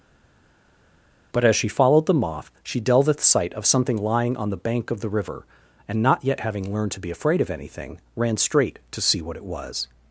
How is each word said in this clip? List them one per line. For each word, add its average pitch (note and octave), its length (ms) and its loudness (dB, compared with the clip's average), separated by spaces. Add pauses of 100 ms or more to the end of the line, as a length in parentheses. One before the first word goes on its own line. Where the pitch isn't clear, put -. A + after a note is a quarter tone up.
(1300)
But - 120 2
as A2 120 6
she - 120 -2
followed C#3+ 380 4
the - 80 4
moth, E2 360 -2 (120)
she - 180 -6
delveth C3+ 420 2
sight - 320 2
of G#2+ 120 -6
something B2+ 300 2
lying A#2+ 400 0
on G#2+ 140 -2
the G2+ 60 -2
bank A2+ 340 -4
of A2 100 -4
the A2+ 80 -4
river, F#2+ 380 -4 (420)
and G#2+ 140 0
not C3 220 2
yet C3 160 -2
having G2+ 320 -4
learned G#2+ 200 -2
to G2 80 -10
be F2+ 100 -6
afraid D3+ 300 0
of A2+ 100 0
anything, D2 500 -10 (160)
ran A#2 200 0
straight - 440 0 (120)
to G#2+ 100 -8
see - 200 0
what D#2+ 140 -8
it F#2+ 80 -12
was. C#2+ 440 -8 (220)